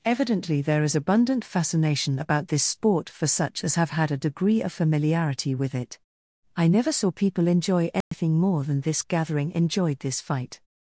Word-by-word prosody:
Evidently 225 - 0
there 150 0 +1
is 150 0 0
abundant 225 - +2
fascination 155 -5 0
about 150 +3 -2
this 150 -5 +1
'sport' 205 -8 +1
for 160 - -4
such 135 - 0
as 160 - +1
have 170 -1 +1
had 155 0 -1
a 145 - -1
degree 185 +10 0
of 180 - -4
familiarity 155 -4 0
with 135 0 -4
it. 125 -2 -7 0.6
I 165 -1 +3
never 240 - +3
saw 205 -9 +1
people 185 -2 0
enjoy 175 -1 +2
anything 165 -3 -1
more 180 -5 +1
than 140 -1 -2
this 155 +1 -1
gathering 160 -4 -2
enjoyed 170 -3 0
this 135 -3 -3
fight. 130 -4 -6
160 Hz, 175 wpm, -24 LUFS, 150-185 Hz, 0.6 s, I